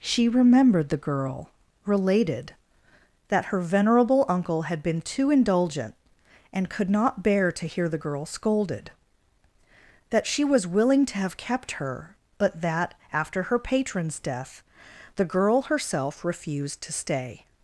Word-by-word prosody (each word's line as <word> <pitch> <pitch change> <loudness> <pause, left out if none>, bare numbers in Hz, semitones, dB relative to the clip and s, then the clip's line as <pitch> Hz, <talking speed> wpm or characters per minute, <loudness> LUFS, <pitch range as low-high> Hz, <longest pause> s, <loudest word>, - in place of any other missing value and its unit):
She 240 -2 +2
remembered 245 - +6
the 155 - -1
girl; 135 -3 -5 0.3
related, 200 +2 +1 0.7
that - - +1
her 195 -3 -2
venerable 230 +9 +4
uncle 175 -2 -1
had 165 0 -5
been 165 +1 -2
too 270 - -1
indulgent, 180 - +2 0.6
and 185 -1 -3
could 205 -3 -3
not 210 +1 +1
bear 200 -3 +3
to 165 - -7
hear 170 +2 -2
the 165 -1 -4
girl 150 -2 -6
scolded; 210 +4 -3 1.2
that - - +1
she 290 0 +1
was 265 -8 +3
willing 235 +10 +4
to 230 -6 -4
have 190 -3 -3
kept 250 - -5
her, 155 - -9 0.2
but 195 -4 -1
that, 170 0 -2 0.2
after 170 +8 -3
her 240 - +3
patron's 205 - -3
death, 125 +2 -8 0.6
the 195 - +2
girl 200 +9 +2
herself 255 - -3
refused 145 -5 -5
to 160 - -9
stay. 125 -6 -5
185 Hz, 145 wpm, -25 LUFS, 160-235 Hz, 1.2 s, remembered